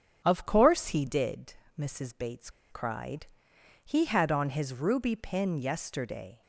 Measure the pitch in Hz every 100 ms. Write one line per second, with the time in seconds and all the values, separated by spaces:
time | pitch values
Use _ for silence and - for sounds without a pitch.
0 | _ _ 175 180 - 214 269 349 - 156
1 | 135 143 117 120 127 - _ - 143 -
2 | 127 - 120 120 - - _ - 117 113
3 | 123 147 - _ _ _ - _ - 294
4 | 330 220 156 147 143 135 135 123 160 262
5 | 233 220 - 185 196 160 127 147 - -
6 | 120 107 98 117